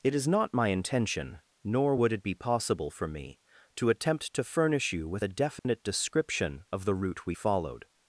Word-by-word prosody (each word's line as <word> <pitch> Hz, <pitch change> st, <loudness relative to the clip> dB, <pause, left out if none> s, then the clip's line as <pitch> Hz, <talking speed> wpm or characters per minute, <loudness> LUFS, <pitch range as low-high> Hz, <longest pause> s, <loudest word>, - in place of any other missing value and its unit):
It 135 Hz, +2 st, +3 dB
is 145 Hz, 0 st, +1 dB
not 205 Hz, +6 st, +3 dB
my 120 Hz, -4 st, +3 dB
intention, 95 Hz, -, -1 dB, 0.2 s
nor 135 Hz, +6 st, +3 dB
would 120 Hz, -3 st, +4 dB
it 105 Hz, -3 st, -4 dB
be 100 Hz, -, -2 dB
possible 120 Hz, +1 st, 0 dB
for -, -, -5 dB
me, 70 Hz, -3 st, -11 dB, 0.3 s
to 120 Hz, -, +1 dB
attempt 155 Hz, +6 st, +1 dB
to 135 Hz, -, -1 dB
furnish 155 Hz, -6 st, +2 dB
you 80 Hz, -2 st, -5 dB
with 100 Hz, +4 st, -2 dB
a -, -, +2 dB
definite 125 Hz, +3 st, -2 dB
description 95 Hz, -, 0 dB
of 95 Hz, +1 st, -5 dB
the 100 Hz, -, +2 dB
route 95 Hz, -2 st, -4 dB
we 90 Hz, -, -3 dB
followed. 90 Hz, -1 st, -2 dB
105 Hz, 195 wpm, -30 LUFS, 95-135 Hz, 0.3 s, would